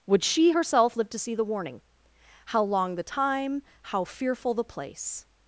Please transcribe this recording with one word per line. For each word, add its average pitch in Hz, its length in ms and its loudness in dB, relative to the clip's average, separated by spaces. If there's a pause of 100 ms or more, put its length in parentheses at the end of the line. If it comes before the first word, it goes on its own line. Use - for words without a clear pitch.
Would 196 160 4
she 330 280 4
herself 285 480 4
live 220 140 -2
to 226 80 -8
see 233 160 -6
the 220 80 -2
warning? 196 380 -6 (640)
How 220 160 2
long 190 320 0
the 170 80 -6
time, 277 580 -2 (220)
how 190 220 -2
fearful 254 480 -4
the 226 100 -2
place! - 640 -10 (220)